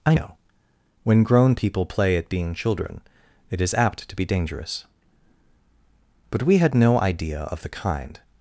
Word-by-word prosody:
"I 155 0 +5
know. 160 - +1 0.7
When 110 0 +6
grown 125 +2 +6
people 95 -5 -2
play 95 -2 +1
at 85 - -5
being 85 -2 -4
children, 110 +3 -4 0.5
it 90 0 -4
is 90 - +1
apt 115 -3 0
to 100 - -13
be 95 -1 -3
dangerous." 85 -7 -4 1.4
"But - - -3
we 190 +2 +5
had 160 -5 +3
no 120 0 +5
idea 80 -5 -3
of - - -9
the - - -11
kind. - - -6
100 Hz, 165 wpm, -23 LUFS, 90-120 Hz, 1.4 s, When